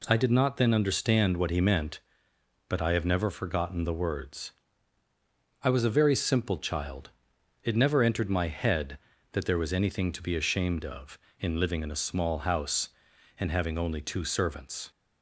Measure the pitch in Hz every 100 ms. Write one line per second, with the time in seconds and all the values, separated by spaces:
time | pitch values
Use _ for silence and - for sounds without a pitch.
0 | - 113 120 123 139 - 123 110 98 -
1 | - 110 101 87 87 90 95 90 78 -
2 | _ _ _ _ _ _ _ 87 82 87
3 | 85 90 104 - 87 87 87 90 82 82
4 | 87 73 65 - - _ _ _ _ _
5 | _ _ _ _ _ _ 131 127 117 120
6 | 151 139 - 131 - 90 - 80 71 67
7 | - _ _ _ _ _ - 110 139 147
8 | 117 110 101 92 85 - 120 82 71 71
9 | _ _ _ 101 - 87 78 92 98 -
10 | 90 - - 82 78 98 90 82 71 -
11 | 67 - _ _ 90 82 87 82 76 76
12 | - 92 85 78 87 85 73 - - _
13 | _ _ _ - 90 90 82 80 85 78
14 | 73 95 80 - 87 78 - - - _
15 | _ _